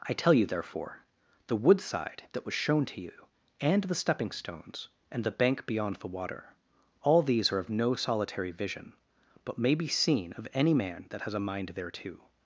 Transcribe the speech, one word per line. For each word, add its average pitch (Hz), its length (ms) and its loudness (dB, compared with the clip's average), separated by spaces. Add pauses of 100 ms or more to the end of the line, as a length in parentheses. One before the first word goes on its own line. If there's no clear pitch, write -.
I 131 60 -2
tell 170 200 6
you, 117 120 8
therefore, 82 580 -6 (440)
the 120 80 2
woodside 113 760 2
that - 140 -6
was 104 80 -6
shown 151 320 2
to - 160 -10
you, 85 100 -10 (480)
and 185 240 2
the 185 120 -2
stepping 139 360 0
stones, - 580 -12 (220)
and 117 120 -4
the 107 80 0
bank 127 340 2
beyond 107 320 -2
the - 100 -12
water, 92 460 -8 (500)
all 160 180 6
these 123 300 2
are 98 80 0
of 92 100 -6
no 117 260 2
solitary 104 560 -2
vision, - 420 -8 (520)
but - 120 -6
may 123 180 2
be 160 120 -4
seen 101 460 0
of 113 200 -10
any 151 200 4
man 92 360 0
that 107 120 -8
has 104 120 -4
a 104 60 -2
mind 98 360 -4
thereto. 90 440 -8 (260)